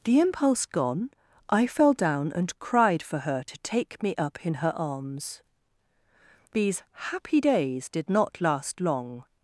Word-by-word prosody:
The 245 +5 +6
impulse 300 -8 +3
gone, 170 - -2 0.4
I 210 +4 +4
fell 290 +2 +6
down 155 - 0
and 180 0 -3
cried 225 -10 +3
for 155 - -5
her 135 -2 -3
to 145 - -13
take 230 +4 -4
me 205 - -1
up 145 0 -5
in 165 -2 -1
her 165 +2 0
arms. 140 -3 -7 1.1
These 200 -4 0 0.3
happy 330 -4 +1
days 140 - +1
did 165 +4 -5
not 210 0 +2
last 155 +1 -1
long. 125 -7 -3
170 Hz, 155 wpm, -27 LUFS, 145-235 Hz, 1.1 s, The